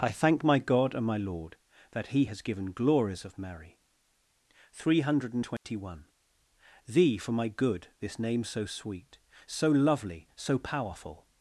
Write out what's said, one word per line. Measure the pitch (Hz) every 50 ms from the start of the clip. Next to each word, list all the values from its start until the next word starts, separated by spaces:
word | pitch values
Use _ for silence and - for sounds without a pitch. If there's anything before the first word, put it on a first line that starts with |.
| -
I | 117
thank | - - - 160 160 151 -
my | 151 143
God | 135 135 - 131 123 131 131 -
and | 120 113
my | 113 110
Lord | 104 101 98 90 82 80 80 - _ _ _ _ - - _
that | - 117 104
he | - 123 139 139
has | - 110 -
given | - - 107 98 98 95
GLORIES | 90 - 117 139 156 139 113 101 92 - -
OF | 95 -
MARY. | - 95 92 90 82 80 85 _ _ _ _ _ _ _ _ _ _ _ _ _ _ _ _ _ - - _
Three | _ - - 160 160 165
hundred | 135 147 147 143 127 117 117 120 120
twenty | - 127 117 _ - 117 104 98
one | 95 87 76 76 _ _ _ _ _ _ _ _ _ _ _ _ - - - _
thee, | - 110 160 185 151 113
for | 92 - -
my | 117 113 113 113
good, | 104 - 135 127 101 87 - - _ _
this | - 101 - -
name | 113 113 117 120 113
so | - - 117 104
sweet, | 95 - - - 113 98 90 - _ - _ _ _ _ - -
so | - - - 156 156
lovely, | 151 139 139 156 151 139 - 95 85 82 - _ _
so | - - - 135 127
powerful. | - - - 143 120 98 85 - - 80 76 - _ _ _ _